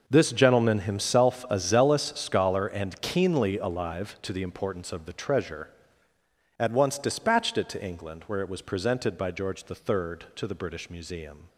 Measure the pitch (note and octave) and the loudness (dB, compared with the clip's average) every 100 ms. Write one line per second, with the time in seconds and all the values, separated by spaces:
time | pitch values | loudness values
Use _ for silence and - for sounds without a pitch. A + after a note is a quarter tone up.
0 | _ D3 D#3 A2+ C3 B2 A2+ G#2+ G#2+ G2 | _ 4 4 6 6 8 4 2 0 -2
1 | - B2 B2+ - - G2+ F2+ A2+ C#3 D3 | 2 4 4 2 -4 -4 4 6 6 4
2 | - - - G2+ F#2+ F#2+ G2+ G2+ G2 - | 0 -8 0 2 2 2 -2 -4 -6 -6
3 | - F3 F#3 D#3 G2+ G2+ G2 F2 E2+ E2+ | -4 2 2 4 2 0 -2 -2 -4 -6
4 | E2+ - - F#2+ F#2 F2 G2 F2+ F2 F2+ | -8 -10 -8 -6 -6 -4 -6 -6 -10 -10
5 | D#2+ - - C3+ F2 D2+ D#2 _ _ _ | -10 -10 0 0 0 -12 -14 _ _ _
6 | _ _ _ _ _ - A2+ A#2+ C#3 - | _ _ _ _ _ -2 0 4 2 2
7 | A#2 - - A3+ - - F#2 G2 G2 E2+ | -4 -2 2 2 2 -2 -4 -6 -8 -10
8 | D#2+ D#2+ - G2+ F#2 F#2 - G2 G#2+ B2 | -12 -14 -6 -6 -4 -8 -6 -2 0 0
9 | A#2 F2 F#2 F2+ F#2+ F2+ - F#2 - G2+ | -2 -2 -6 -4 -6 -6 -12 -8 -2 -2
10 | E2+ E2+ - - A2 F#2 F2 E2 - F2 | -2 -10 -14 -10 -8 -6 -8 -8 -12 -12
11 | D#2+ F2 D2+ D2 E2+ | -10 -10 -10 -16 -20